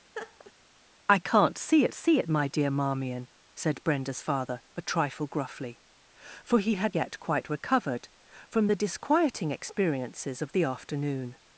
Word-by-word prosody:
"I -, -, +9 dB
can't -, -, +4 dB
see 310 Hz, -4 st, +5 dB
it -, -, -1 dB
see 325 Hz, -5 st, +3 dB
it, -, -, -2 dB
my 150 Hz, -3 st, +2 dB
dear 145 Hz, 0 st, 0 dB
Marmion," 135 Hz, -3 st, -2 dB, 0.3 s
said 150 Hz, -5 st, -2 dB
Brenda's 135 Hz, -4 st, -1 dB
father 130 Hz, -4 st, -3 dB
a 175 Hz, -, -6 dB
trifle 150 Hz, -3 st, -1 dB
gruffly, 130 Hz, -4 st, -7 dB, 0.6 s
for 240 Hz, -, +4 dB
he 215 Hz, +1 st, +1 dB
had 210 Hz, +2 st, -1 dB
yet -, -, -2 dB
quite 155 Hz, -2 st, -2 dB
recovered 150 Hz, -, -1 dB, 0.4 s
from 220 Hz, -2 st, +3 dB
the 210 Hz, 0 st, +3 dB
disquieting 245 Hz, -, +1 dB
experiences 135 Hz, -, -3 dB
of 145 Hz, -, -5 dB
the 185 Hz, -3 st, +3 dB
afternoon. 135 Hz, -2 st, -4 dB
145 Hz, 145 wpm, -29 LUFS, 135-195 Hz, 0.6 s, I